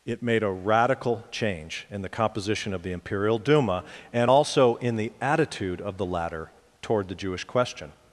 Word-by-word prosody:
It 120 +1 -6
made 115 -2 +2
a 105 - +1
radical 115 +5 +2
change 95 -9 -4
in 100 -1 -7
the 90 - -8
composition 110 -2 -2
of 95 - -5
the 95 - -7
Imperial 100 +5 -1
Duma 110 -7 +3 0.3
and 120 +1 +4
also 130 -3 +6
in 120 -2 -2
the 110 +2 -3
attitude 130 - 0
of 100 -2 -7
the 100 - -3
latter 85 -3 -5 0.3
toward 100 -4 -1
the 95 - -7
Jewish 90 0 -6
question. 125 0 -2
110 Hz, 175 wpm, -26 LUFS, 95-120 Hz, 0.3 s, also